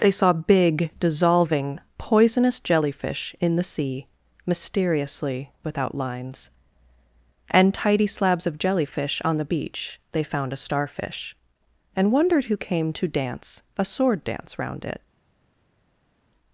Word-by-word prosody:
They 200 - +7
saw 190 -2 +5
big, 170 -1 +3
dissolving, 165 -4 +2 0.2
poisonous 235 +3 +4
jellyfish 150 -4 -1
in 170 -2 +1
the 175 - +1
sea, 140 -6 -3 0.4
mysteriously 150 -7 -1
without 150 -3 -4
lines 130 - -6 1.0
and 185 +2 +7
tidy 210 +1 +2
slabs 185 -3 +1
of 155 -3 -3
jellyfish 150 -5 -1
on 160 0 +2
the 155 - -1
beach. 150 +1 -5
They 160 -1 0
found 140 -3 -4
a - - -6
starfish, 145 +1 -4 0.6
and 200 +4 +3
wondered 310 -1 +4
who 220 -4 0
came 165 -5 -2
to 180 +3 -2
dance 140 -4 -5 0.2
a 195 - +1
sword 230 - +1
dance - - -8
round - - -7
it. - - -8
165 Hz, 125 wpm, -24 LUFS, 145-195 Hz, 1.0 s, They